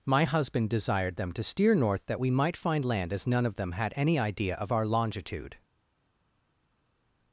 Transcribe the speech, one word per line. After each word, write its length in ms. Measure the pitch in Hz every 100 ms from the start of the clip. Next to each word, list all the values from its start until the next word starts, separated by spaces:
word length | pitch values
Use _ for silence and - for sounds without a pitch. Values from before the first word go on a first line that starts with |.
My 180 | - 135
husband 480 | 160 156 143 147 110
desired 460 | 113 - 101 92 87
them 140 | 92
to 100 | 87
steer 320 | 107 - 208
north 320 | 202 113 98 -
that 140 | 110
we 100 | 131
might 260 | 127 151 -
find 300 | 175 156 127
land, 260 | 110 87
as 140 | 98 127
none 200 | 123 120
of 100 | 98
them 160 | 92
had 200 | 87 110 -
any 220 | 147 160
idea 380 | 107 95 95 85
of 160 | 101
our 140 | 117 110
longitude. 720 | 113 113 101 - 80 - - _ _ _ _ _ _ _ _ _ _ _ _ _ _ _ _ _